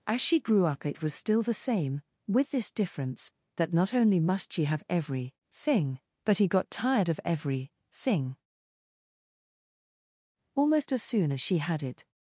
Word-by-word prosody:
As 230 Hz, +4 st, +1 dB
she 330 Hz, +3 st, +5 dB
grew 210 Hz, -, +3 dB
up 150 Hz, -3 st, -2 dB
it 145 Hz, +3 st, -4 dB
was 155 Hz, -1 st, -1 dB
still 215 Hz, +7 st, +2 dB
the 235 Hz, +1 st, 0 dB
same, 160 Hz, -, -1 dB, 0.3 s
with 250 Hz, +7 st, +2 dB
this 255 Hz, -6 st, -1 dB
difference, 140 Hz, -, -3 dB, 0.2 s
that 165 Hz, 0 st, -1 dB
not 185 Hz, +7 st, +2 dB
only 220 Hz, -7 st, +5 dB
must 185 Hz, +3 st, 0 dB
she 160 Hz, -, +1 dB
have 150 Hz, 0 st, -1 dB
every 135 Hz, -7 st, -2 dB, 0.2 s
thing, 170 Hz, -, 0 dB, 0.3 s
but 210 Hz, -2 st, +4 dB
he 200 Hz, -, +4 dB
got 185 Hz, +1 st, +1 dB
tired 235 Hz, -7 st, +1 dB
of 165 Hz, -, -1 dB
every 140 Hz, -4 st, -2 dB, 0.2 s
thing 140 Hz, -, -1 dB, 2.2 s
almost 295 Hz, 0 st, +3 dB
as 255 Hz, -4 st, +2 dB
soon 200 Hz, -, +2 dB
as 135 Hz, -1 st, -2 dB
she 180 Hz, +6 st, +2 dB
had 155 Hz, -1 st, -2 dB
it. 130 Hz, -1 st, -8 dB
180 Hz, 165 wpm, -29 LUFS, 145-225 Hz, 2.2 s, she